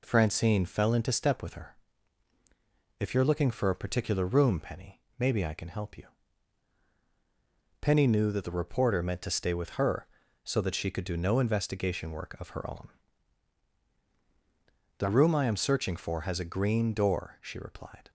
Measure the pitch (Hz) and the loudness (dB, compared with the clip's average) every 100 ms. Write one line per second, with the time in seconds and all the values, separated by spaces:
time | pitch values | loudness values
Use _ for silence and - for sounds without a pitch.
0 | - 113 107 - 113 104 90 - 107 117 | 4 4 4 4 4 4 2 2 2 2
1 | 113 - 147 135 - - 85 - _ _ | 0 0 0 -2 -6 -10 -16 -20 _ _
2 | _ _ _ _ _ _ _ _ _ _ | _ _ _ _ _ _ _ _ _ _
3 | 104 131 131 147 139 - 98 90 98 127 | 0 2 2 4 2 2 0 0 -2 -2
4 | - 98 92 131 139 87 - 80 90 - | 0 0 2 4 4 2 -4 -14 -14 -20
5 | _ - 127 117 80 78 85 107 104 - | _ -2 0 0 -2 -6 -8 -8 -8 -12
6 | - _ _ _ _ _ _ _ _ _ | -20 _ _ _ _ _ _ _ _ _
7 | _ _ _ _ _ _ _ _ - 151 | _ _ _ _ _ _ _ _ 2 4
8 | 135 107 107 101 92 87 87 - 127 95 | 6 4 2 0 -2 -4 -2 0 2 2
9 | 87 90 95 - 87 87 85 - 135 - | -2 -4 -4 -2 -2 -2 -4 -2 0 0
10 | - _ _ _ - 110 92 - 98 - | -6 _ _ _ -4 -2 -2 -4 -4 -4
11 | 87 85 90 120 120 104 - 95 92 87 | -4 -2 0 2 2 0 -2 -4 -4 -4
12 | 82 78 85 - - - - - - _ | -8 -8 -10 -12 -10 -8 -8 -10 -14 _
13 | _ _ _ _ _ _ _ _ _ _ | _ _ _ _ _ _ _ _ _ _
14 | _ _ _ _ _ _ _ _ _ _ | _ _ _ _ _ _ _ _ _ _
15 | 98 113 160 156 127 104 - 139 - 85 | 0 4 4 4 0 0 0 0 0 -6
16 | - 82 95 87 85 92 101 113 113 107 | -4 -4 -4 -4 -4 -2 0 2 0 0
17 | 101 87 - - - - - - - - | 0 0 -4 -18 -14 -12 -12 -14 -18 -20
18 | - | -20